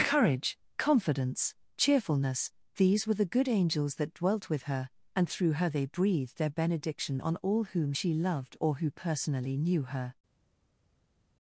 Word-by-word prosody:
Courage, 220 - +3 0.2
confidence, 150 - +2 0.2
cheerfulness 145 - +2 0.3
these 195 +2 +4
were 220 -2 +1
the 205 -5 +1
good 260 +2 +3
angels 165 - +1
that 155 +1 -3
dwelt 190 +2 -1
with 150 -5 -1
her, 130 -2 -4 0.2
and 180 -3 +2
through 170 -4 +1
her 175 +4 +1
they 145 -3 -1
breathed 160 -4 0
their 155 -2 0
benediction 155 -3 -2
on 165 +4 -1
all 215 +4 +1
whom 165 -8 -2
she 160 +4 0
loved 155 -5 -2
or 155 -2 +2
who 150 +1 -2
personally 135 -5 -2
knew 165 +1 +1
her. 125 -1 -6
160 Hz, 150 wpm, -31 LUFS, 140-190 Hz, 0.3 s, these